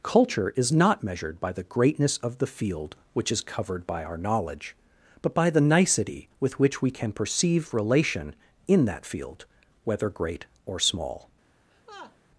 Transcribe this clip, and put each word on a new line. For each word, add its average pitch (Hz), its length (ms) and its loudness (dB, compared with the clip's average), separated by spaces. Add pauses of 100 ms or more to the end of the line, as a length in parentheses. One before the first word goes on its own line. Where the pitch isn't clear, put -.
Culture 208 520 2
is 123 160 2
not 170 320 4
measured 85 360 -8
by 92 120 -4
the 92 120 -8
greatness 139 540 2
of 120 200 -6
the 127 100 0
field 82 480 -6 (180)
which - 180 -2
is 110 100 -2
covered 92 460 -8
by 82 160 -6
our 82 140 -8
knowledge, 90 580 -4 (460)
but - 120 -2
by 170 160 2
the 156 120 4
nicety 147 680 2 (100)
with - 200 -2
which 135 220 4
we 131 100 2
can 113 200 -4
perceive 170 640 0
relation 107 600 0 (320)
in 180 180 6
that 98 200 -6
field, 65 400 -10 (380)
whether 107 260 0
great 85 360 -6 (200)
or 92 140 -6
small. - 520 -4 (1080)